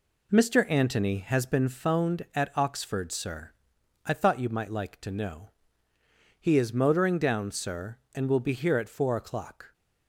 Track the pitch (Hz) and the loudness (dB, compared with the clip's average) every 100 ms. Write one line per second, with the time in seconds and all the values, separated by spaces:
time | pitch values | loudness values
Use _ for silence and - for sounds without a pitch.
0 | _ _ _ 208 233 254 - 147 131 113 | _ _ _ 4 6 2 4 2 2 2
1 | 101 98 95 131 127 139 131 127 160 165 | 0 -2 -2 -2 0 0 0 -2 -2 0
2 | 170 175 - 147 143 - 139 - - 101 | 0 -4 -4 -4 -2 0 -2 -4 -6 -6
3 | 87 - 98 80 85 _ _ _ _ _ | -6 -8 -8 -10 -14 _ _ _ _ _
4 | - 151 196 123 120 110 104 107 95 - | -6 0 0 2 -4 -4 -4 -6 -6 -10
5 | - 98 104 76 98 _ _ _ _ _ | -8 -6 -6 -8 -18 _ _ _ _ _
6 | _ _ _ _ 170 147 117 120 135 160 | _ _ _ _ 2 2 2 2 2 4
7 | 185 175 147 110 101 - - 87 98 110 | 2 2 0 0 -4 -6 -6 -6 -8 -14
8 | _ - 131 135 123 127 165 127 110 - | _ -6 0 0 0 -2 0 0 -2 2
9 | 135 113 - 113 85 - - _ _ _ | 2 2 -2 -8 -8 -18 -20 _ _ _